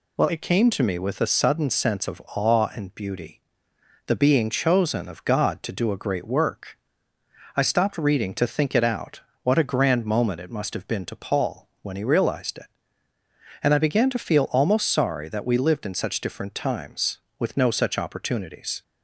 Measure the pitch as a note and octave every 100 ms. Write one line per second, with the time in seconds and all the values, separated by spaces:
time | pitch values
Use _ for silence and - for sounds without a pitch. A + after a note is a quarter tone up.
0 | _ - D#3+ E3 - F3+ A#3 - A2+ F2
1 | F#2+ - A#2 - B2+ D#3 C#3+ - B2 G2+
2 | - - - - G#2+ A#2 G#2 - F#2+ -
3 | G2+ F#2 E2 _ _ _ _ _ _ _
4 | - A2 C#3+ C#3 A2 - D#3+ F#3 F3+ G2
5 | F2 E2+ - C3+ B2+ E2 - G2 A#2 G2+
6 | G#2 F#2+ - C3 D#3 - - - _ _
7 | _ _ _ _ - - C3+ - G3 -
8 | D3 D3 G2 - A#2+ - C#3+ B2 A#2 G2
9 | E2 - _ _ - C#3+ C#3 C3 C3+ B2
10 | G#2+ A2 A#2 E2+ F2+ A2 - G2+ - G#2
11 | F2+ - - D3 G#2+ - _ _ G2+ F#2+
12 | A2 E3 D#3+ D#2+ - - - _ _ _
13 | _ _ _ _ - - D3 D3 D3+ G#3
14 | C4 B3 - D3 C#3 C3 D#3 G#3+ - -
15 | A2 D#2 D#2 G#2 B2 B2 C#3+ D#3 G2+ F2+
16 | G#2 - - - G2+ - C#3 G#2+ D2 -
17 | - - _ _ A#2 - B2+ - A2 -
18 | E2+ G2 - A#2+ F2+ - - - _ _